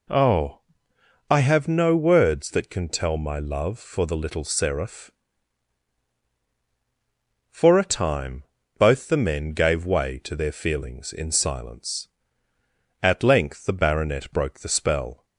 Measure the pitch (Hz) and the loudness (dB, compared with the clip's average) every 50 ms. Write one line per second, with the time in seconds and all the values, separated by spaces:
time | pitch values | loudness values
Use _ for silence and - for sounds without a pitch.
0 | _ - - 139 139 127 101 82 73 69 - _ _ _ _ _ _ _ _ _ | _ -2 0 2 4 4 4 2 0 -4 -8 _ _ _ _ _ _ _ _ _
1 | _ _ _ _ _ _ 147 147 131 135 156 156 143 165 165 165 170 165 165 165 | _ _ _ _ _ _ 2 2 4 4 2 2 0 0 0 0 2 2 2 2
2 | 151 165 180 165 110 80 76 71 - - - 90 82 _ - 95 87 80 - - | 4 4 6 6 6 4 2 -2 -6 -4 -4 -4 -4 _ -6 -6 -6 -4 -4 -4
3 | 92 82 80 78 78 73 73 73 73 73 73 69 76 90 113 - - - - 98 | -2 -2 -2 -2 -4 -4 -4 -6 -6 -6 -6 -4 -4 -6 -8 -10 -16 -10 -4 -2
4 | 87 78 85 80 78 76 - 80 76 - - - 82 73 71 71 90 - - - | -2 -2 -2 -4 -4 -6 -6 -8 -6 -4 -4 -2 -2 -2 -2 -4 -6 -8 -10 -20
5 | - - _ _ _ _ _ _ _ _ _ _ _ _ _ _ _ _ _ _ | -20 -20 _ _ _ _ _ _ _ _ _ _ _ _ _ _ _ _ _ _
6 | _ _ _ _ _ _ _ _ _ _ _ _ _ _ _ _ _ _ _ _ | _ _ _ _ _ _ _ _ _ _ _ _ _ _ _ _ _ _ _ _
7 | _ _ _ _ _ _ _ _ _ _ _ - - 165 175 190 190 - - - | _ _ _ _ _ _ _ _ _ _ _ 4 6 6 6 6 2 0 -4 -2
8 | 92 78 73 71 67 65 65 71 - _ _ _ _ _ _ _ 104 107 123 - | -2 -2 -2 -4 -6 -8 -12 -14 -16 _ _ _ _ _ _ _ 6 6 6 4
9 | - - 165 147 120 85 76 73 76 78 76 - 82 82 82 82 87 90 92 80 | 0 -2 -2 0 0 0 -2 -2 -4 -6 -2 2 2 2 2 0 0 0 0 0
10 | 69 65 65 65 _ - 78 76 80 76 - - - 82 76 71 69 64 62 65 | 0 -4 -8 -12 _ -10 -6 -4 -4 -6 -6 -4 -4 -4 -4 -4 -6 -10 -14 -14
11 | 65 - - - 80 80 - - - 92 69 64 58 58 58 - - - - - | -14 -14 -10 -8 -8 -2 -2 -2 -2 -2 -4 -6 -10 -14 -18 -14 -12 -10 -10 -10
12 | - _ _ _ _ _ _ _ _ _ _ _ _ _ _ _ _ _ _ _ | -12 _ _ _ _ _ _ _ _ _ _ _ _ _ _ _ _ _ _ _
13 | - 92 90 - - 120 139 113 78 71 - - - - 95 90 82 78 76 78 | 0 0 2 4 4 4 4 4 2 -2 -10 -8 -6 -6 0 2 2 2 2 0
14 | 78 76 71 67 - - - - 71 67 _ - - 73 - - _ 82 78 69 | -2 -2 -4 -6 -8 -4 -4 -2 -2 -2 _ -12 -8 -6 -6 -2 _ -2 -2 -2
15 | 64 60 62 _ _ _ _ | -4 -8 -14 _ _ _ _